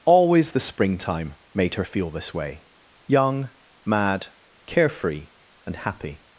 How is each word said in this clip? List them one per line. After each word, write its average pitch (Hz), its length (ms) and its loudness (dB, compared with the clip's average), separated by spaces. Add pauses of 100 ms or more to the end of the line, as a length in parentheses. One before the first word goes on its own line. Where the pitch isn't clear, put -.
Always 170 480 6
the 131 80 0
springtime 90 760 -2 (180)
made 92 220 0
her 98 80 -2
feel 90 280 -4
this 78 240 -8
way, 73 300 -8 (420)
young, 135 440 0 (340)
mad, 101 440 0 (380)
carefree, 85 640 -2 (380)
and 87 100 -8
happy. 80 480 -10 (140)